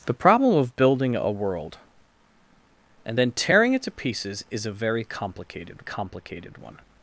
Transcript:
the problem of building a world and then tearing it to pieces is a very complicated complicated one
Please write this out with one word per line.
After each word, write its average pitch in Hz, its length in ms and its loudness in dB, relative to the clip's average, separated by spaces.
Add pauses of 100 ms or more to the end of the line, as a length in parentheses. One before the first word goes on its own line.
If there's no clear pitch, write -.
the 123 80 0
problem 226 420 6
of 127 180 0
building 131 400 4
a 98 140 0
world 98 480 -4 (1300)
and 113 140 -2
then 123 160 2
tearing 226 400 4
it 262 100 0
to - 80 -8
pieces 101 580 -6
is 107 160 -6
a 110 60 -4
very 113 320 -2
complicated - 800 -12
complicated - 800 -12
one - 200 -18 (240)